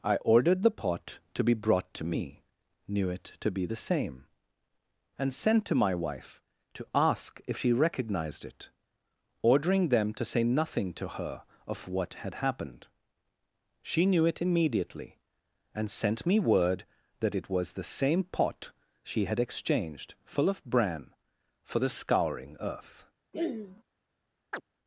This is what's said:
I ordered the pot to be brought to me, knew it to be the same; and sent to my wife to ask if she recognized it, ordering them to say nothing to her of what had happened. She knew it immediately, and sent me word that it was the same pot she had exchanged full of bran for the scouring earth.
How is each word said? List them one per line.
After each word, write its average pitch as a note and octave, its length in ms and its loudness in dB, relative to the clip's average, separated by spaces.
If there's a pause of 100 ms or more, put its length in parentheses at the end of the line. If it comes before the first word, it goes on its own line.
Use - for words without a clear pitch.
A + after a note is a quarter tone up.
I G#2 120 4 (100)
ordered C#3 380 6
the A3 80 4
pot - 480 -4 (160)
to B2 80 0
be A#2 100 4
brought G#2 400 2
to - 100 -8
me, E2 380 -4 (460)
knew G2+ 240 0
it F2+ 120 -8 (160)
to G#2+ 120 0
be F#2 160 -2
the A2+ 100 -4
same; F2+ 520 -2 (880)
and C3+ 160 -2
sent G#3+ 320 2
to C3 160 2
my F#2+ 120 4
wife D2+ 460 -6 (360)
to A#2 180 -10
ask C#3+ 520 0
if A#2 140 -4
she B2 160 2
recognized A2 720 -2
it, - 240 -16 (720)
ordering D3+ 480 4
them G#2+ 240 2
to - 120 -4
say A#2 180 0
nothing A#2+ 500 0
to F#2 140 -6
her D2+ 340 -8 (240)
of - 220 -8
what F#2 340 -4
had G2+ 240 -6
happened. D#2 400 -6 (960)
She E3+ 240 0
knew F3+ 200 4
it E3 140 0
immediately, D3 760 0 (560)
and G#2+ 160 -4
sent - 380 0
me G3+ 100 4
word F#2 460 4 (360)
that G#2 140 0
it F#2+ 160 -4
was F2+ 240 0
the - 240 -2
same D#3+ 260 2
pot - 480 -2 (300)
she - 240 -2
had G#2 140 -2
exchanged G2+ 760 -4 (100)
full D3+ 240 0
of G3 160 -4
bran G2 520 0 (480)
for - 160 -2
the C3 100 2
scouring D#2 680 0
earth. - 460 -10 (1800)